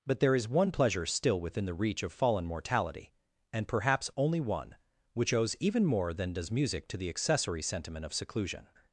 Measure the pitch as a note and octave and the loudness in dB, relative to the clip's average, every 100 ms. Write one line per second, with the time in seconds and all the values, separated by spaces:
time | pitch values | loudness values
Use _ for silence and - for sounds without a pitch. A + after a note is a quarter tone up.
0 | - C3 C#3 C3 A2 C#3+ G3 - B2 F#2 | -2 2 4 4 2 2 2 4 4 4
1 | E2 - C3+ F#2+ E2+ A2 F#2+ F2 G#2+ - | -2 0 2 2 0 -2 -2 0 0 0
2 | G2 - B2+ G#2 E2+ E2 - B2 E2+ D#2 | -6 0 2 2 -2 -6 -2 -2 -2 -6
3 | - _ _ _ _ A2+ G#2+ A2+ A#2+ C3+ | -16 _ _ _ _ -6 -2 0 2 0
4 | - - D3 E3 B2 F2 A#1 - _ _ | -2 -2 0 0 -2 -2 -4 -18 _ _
5 | _ A#2 A#2 A#2 A2+ - F#3 A#3 F#3 A2 | _ -2 0 2 0 0 0 2 2 2
6 | F2 E2+ F2+ F2+ E2+ A#2 C3+ D#2+ - F#2 | 0 -2 -2 -4 -2 0 0 -2 -6 -6
7 | F#2 - - D3 - E2 - F2 D#2+ D#2+ | -6 -4 0 0 0 -4 -4 -6 -6 -8
8 | D#2 - G2+ A#2 F#2+ G1+ - _ _ | -6 -8 -4 -4 -4 -6 -14 _ _